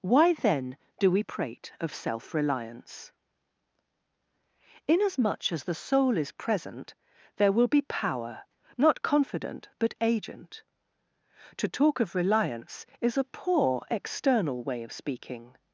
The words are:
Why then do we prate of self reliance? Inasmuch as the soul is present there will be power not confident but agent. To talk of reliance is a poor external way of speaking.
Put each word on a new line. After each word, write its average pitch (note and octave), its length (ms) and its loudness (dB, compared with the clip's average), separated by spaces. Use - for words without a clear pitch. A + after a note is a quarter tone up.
Why D4 320 4
then C#3 440 0
do F#3+ 140 4
we G3 100 4
prate - 600 -6
of E3 120 -4
self - 400 -6
reliance? B2+ 800 -4
Inasmuch D#4 640 2
as E3 120 -2
the E3+ 100 -2
soul C4 440 2
is C#3+ 140 -2
present - 640 -4
there G3+ 160 4
will A3+ 160 4
be D4 140 4
power A#2+ 600 -6
not D4 240 4
confident - 680 0
but - 220 0
agent. - 640 -4
To G#3+ 100 -2
talk D4 320 2
of F#3+ 160 -2
reliance F3+ 720 -2
is A#3+ 160 0
a C4+ 80 0
poor F#3 640 0
external F#3 760 -2
way A#2+ 200 -4
of A2+ 100 -12
speaking. B2 640 -10